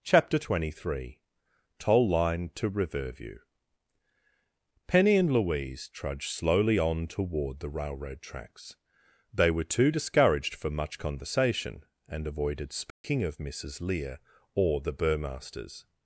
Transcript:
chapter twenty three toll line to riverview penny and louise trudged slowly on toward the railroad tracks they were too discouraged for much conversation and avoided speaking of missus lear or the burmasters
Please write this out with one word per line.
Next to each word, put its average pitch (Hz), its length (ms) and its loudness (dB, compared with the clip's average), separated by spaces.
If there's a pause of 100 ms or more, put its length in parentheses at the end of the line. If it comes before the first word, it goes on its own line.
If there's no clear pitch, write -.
chapter - 360 4
twenty 82 440 -2
three 67 380 -6 (560)
toll 117 320 4
line 85 460 2
to 110 140 -2
riverview 67 680 -4 (1500)
penny 196 280 6
and 185 160 4
louise 76 580 0
trudged - 420 -6
slowly 98 480 2
on 82 260 0
toward 76 540 -4
the 73 100 -6
railroad 71 540 -6
tracks - 520 -14 (560)
they 87 200 4
were 82 120 0
too 135 280 2
discouraged 127 640 2
for - 160 -4
much 76 260 -6
conversation 78 840 -2 (260)
and 78 160 -6
avoided 73 480 -4
speaking - 480 -4
of 80 180 -4
missus 71 400 -8
lear 76 400 -4 (360)
or 80 260 2
the 73 120 -4
burmasters 69 920 -4 (200)